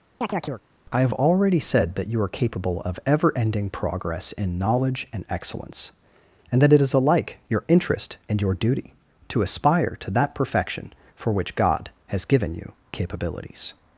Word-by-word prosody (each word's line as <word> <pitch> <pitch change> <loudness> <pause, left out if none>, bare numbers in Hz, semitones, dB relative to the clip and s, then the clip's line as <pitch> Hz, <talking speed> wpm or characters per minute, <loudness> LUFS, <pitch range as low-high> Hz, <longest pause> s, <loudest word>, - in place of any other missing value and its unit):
I 120 - +1
have 130 -1 +3
already 175 +5 +3
said 85 - +4
that 95 +1 -4
you 115 0 -1
are 100 - -1
capable 90 -7 -3
of 90 0 -6
ever 150 +4 +3
ending 110 -4 -1
progress 85 -2 -1
in 90 -4 -4
knowledge 125 +6 0
and 95 -6 -8
excellence, - - -3 0.6
and 125 +3 +3
that 145 0 +7
it 150 - +9
is 135 -1 +4
alike 145 +5 +2
your - - -1
interest 175 +2 +2
and 105 -2 -1
your 95 -2 +1
duty 115 +7 -2 0.3
to - - 0
aspire - - +3
to - - -8
that - - +1
perfection - - -2 0.2
for 115 - -3
which 95 -4 -3
God - - +1 0.2
has 100 -2 +1
given 110 - +1
you 85 - -12 0.2
capabilities. - - -4
115 Hz, 165 wpm, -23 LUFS, 95-135 Hz, 0.6 s, it